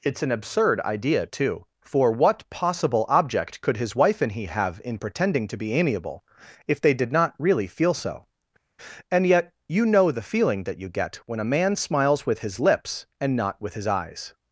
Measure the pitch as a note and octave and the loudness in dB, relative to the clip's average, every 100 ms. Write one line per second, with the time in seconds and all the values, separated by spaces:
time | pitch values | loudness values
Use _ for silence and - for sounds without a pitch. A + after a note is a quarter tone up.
0 | D3 C3+ C#3+ A#2 - - G#3+ G#2+ - G#2+ | -4 -2 -2 -2 -2 0 2 2 -2 -2
1 | B2+ C3+ E2+ - C3+ E2+ - _ - C#3 | 0 0 -2 -2 -2 -2 -10 _ -4 2
2 | B2 A2+ E3+ G#3+ - - F3 F3 D#3 A2+ | 2 4 2 2 -10 -4 -2 0 0 0
3 | A2 D3+ D3 G#2 E2+ - - A2 A2+ A2+ | 2 2 2 -4 -4 -4 -2 -2 -4 2
4 | E3+ G#3 A#2+ G#2 F#2+ G2+ F#2+ F2 A#2+ A2 | 2 2 -2 -4 -6 -2 -4 -4 -10 -8
5 | G#2+ - G3 D3 G#2+ G#2+ A2 B2+ E3+ G2+ | -8 -2 0 0 -2 -6 -2 0 0 0
6 | D#2+ C#2 _ _ - - - D3 D#3 C3+ | -6 -12 _ _ -20 -6 -2 2 2 2
7 | A#2 D3+ E3 - E3 D3+ F#2+ - C3+ B2+ | 0 0 0 0 0 0 -2 0 0 0
8 | F2+ B1+ _ _ _ _ _ _ - - | -6 -8 _ _ _ _ _ _ -20 -20
9 | _ F#3 F#3 F3 F3 _ - F3 A3+ G#3 | _ 2 4 4 2 _ -4 0 4 6
10 | F3+ A#2 G#2 A3 F#3+ G2 F#2 F2+ F#2 G2 | 4 0 -4 0 2 0 -4 -8 -6 -4
11 | F2 - - A2+ A2 C#3+ F#3+ G3+ - D3 | -4 -6 -10 -6 0 0 0 -2 -2 2
12 | C#3 D3 - A2+ A2 F#2+ E3 - - - | 2 2 0 -2 -4 0 2 2 -2 -14
13 | - _ C#3 B2+ G2 - G#2 A2+ G2+ G2 | -14 _ -2 -2 -2 -4 -8 -6 -2 -2
14 | D#2+ D2 - _ _ | -4 -14 -18 _ _